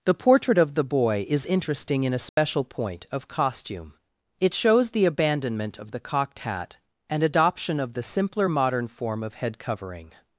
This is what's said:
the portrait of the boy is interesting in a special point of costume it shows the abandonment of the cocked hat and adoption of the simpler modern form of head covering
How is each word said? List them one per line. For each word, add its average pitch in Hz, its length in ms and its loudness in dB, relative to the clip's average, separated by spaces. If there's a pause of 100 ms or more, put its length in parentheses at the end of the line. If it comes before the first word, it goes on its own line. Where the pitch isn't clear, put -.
the 180 120 2
portrait 254 420 4
of 151 160 4
the 147 100 0
boy 117 460 2
is 147 160 0
interesting 147 600 -2
in 127 80 0
a 127 40 -2
special 147 460 -2
point 101 480 -6
of 139 160 -6
costume 101 680 -4 (460)
it 185 120 2
shows 233 400 4
the 208 140 4
abandonment 135 720 0
of 110 140 -14
the 120 80 -8
cocked - 400 -4
hat 95 380 -6 (300)
and 151 140 -2
adoption 160 580 2
of 123 140 -4
the 120 100 -6
simpler 196 460 -2
modern 131 400 0
form 110 340 -6
of 110 120 -8
head 113 240 -6
covering 90 560 -8 (240)